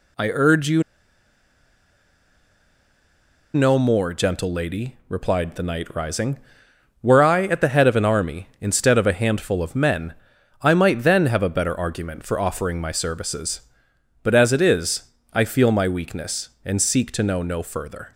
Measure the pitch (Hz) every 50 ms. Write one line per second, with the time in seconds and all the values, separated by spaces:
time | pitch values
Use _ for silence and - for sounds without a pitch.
0 | _ _ _ - 110 107 - 139 135 151 160 156 143 147 160 160 160 _ _ _
1 | _ _ _ _ _ _ _ _ _ _ _ _ _ _ _ _ _ _ _ _
2 | _ _ _ _ _ _ _ _ _ _ _ _ _ _ _ _ _ _ _ _
3 | _ _ _ _ _ _ _ _ _ _ - 147 135 131 135 135 131 120 113 104
4 | 92 85 85 - - 95 90 - - 90 87 87 85 85 85 101 117 131 - _
5 | _ _ 95 90 - - 95 90 85 82 - - 90 87 85 82 85 - - 85
6 | 80 78 - - 110 127 139 - - _ _ _ _ _ _ _ _ _ _ _
7 | - 117 127 135 147 156 170 185 190 190 170 165 - 143 120 143 139 127 113 113
8 | 104 107 110 107 92 80 73 87 95 - _ _ 101 101 - - - 131 123 117
9 | 98 101 92 - 117 113 107 101 - - 101 90 85 82 - 131 147 151 107 82
10 | 80 82 - - _ _ _ _ _ _ _ _ - 147 165 180 190 196 143 117
11 | 117 160 185 196 170 131 117 107 101 90 82 90 87 85 85 - 87 85 82 -
12 | 85 82 78 - - - 110 - 98 92 - - 98 90 85 85 80 80 78 -
13 | - 85 82 85 95 - - 76 80 - - - _ _ _ _ _ _ _ _
14 | _ _ _ _ _ 110 107 120 120 117 131 139 180 180 113 85 82 - - -
15 | - _ _ _ _ _ - 113 113 - - 131 123 117 110 104 95 92 92 90
16 | 85 - - 85 78 90 - - - - _ _ _ 95 98 98 - - - 135
17 | 117 - - - 110 101 92 90 87 87 87 82 82 - - 80 73 73 - -
18 | - - _